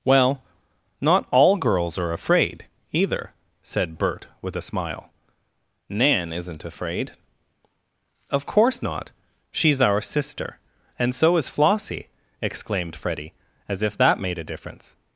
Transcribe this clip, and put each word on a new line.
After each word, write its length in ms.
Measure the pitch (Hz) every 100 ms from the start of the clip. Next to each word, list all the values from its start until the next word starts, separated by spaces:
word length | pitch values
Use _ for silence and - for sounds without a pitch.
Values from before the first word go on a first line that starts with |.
"Well, 380 | - 135 127 135 _ _ _ _ _ _
not 280 | 143 185 -
all 260 | 127 156 196
girls 400 | 139 92 85 92
are 140 | 85
afraid, 560 | 82 - 175 110 - - _ _
either," 420 | 151 190 95 - _ _ _
said 360 | - 107 87 80
Bert 300 | 95 78 - _
with 140 | 95
a 60 | 90
smile. 500 | - 98 85 - - _ _ _ _ _ _ _ _
"Nan 440 | 104 139 110 85
isn't 320 | 82 87 78
afraid." 480 | 82 - 85 90 135 - _ _ _ _ _ _ _ _ _ _ _
"Of 160 | 143
course 360 | - - 240 -
not 300 | 98 76 - _ _ _ _
she's 300 | - 160 135
our 200 | 113 101
sister, 580 | - 147 - - - - _ _ _ -
and 160 | 123
so 240 | 127 160 175
is 120 | -
Flossie!" 580 | - 156 208 - - - _ _ _
exclaimed 540 | 107 - - 98 85
Freddie, 380 | - 92 78 76 _ _ _ -
as 160 | 95
if 140 | 104 -
that 220 | 131 -
made 200 | 95 85
a 40 |
difference! 520 | 80 80 - - - _ _